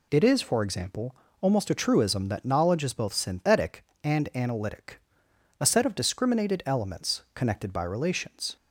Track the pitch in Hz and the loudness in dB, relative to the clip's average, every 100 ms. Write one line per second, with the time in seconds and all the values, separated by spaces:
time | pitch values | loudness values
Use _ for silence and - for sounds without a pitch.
0 | _ 147 226 269 - 117 101 - 92 - | _ 4 4 4 2 0 0 -4 -6 -6
1 | 123 - _ _ 190 208 - 151 - 226 | -8 -10 _ _ 2 2 2 -2 2 4
2 | 104 101 95 104 127 135 170 170 139 - | 4 0 -2 -4 0 2 4 2 -2 -4
3 | 107 - - 90 - - 82 - _ _ | -4 -4 -6 -2 2 2 2 -8 _ _
4 | 151 151 147 127 123 117 104 - - - | -2 0 -2 -2 -2 -2 -4 -6 -16 -20
5 | _ _ _ _ _ _ 147 226 254 190 | _ _ _ _ _ _ 2 2 2 -2
6 | - - 254 226 208 185 - 131 98 85 | -4 0 0 0 0 -2 -2 -2 -4 -6
7 | - - _ - 123 98 104 90 87 104 | -6 -6 _ -2 -2 -2 -4 -4 -4 -2
8 | 170 - - _ - - _ | -2 -2 -6 _ -10 -10 _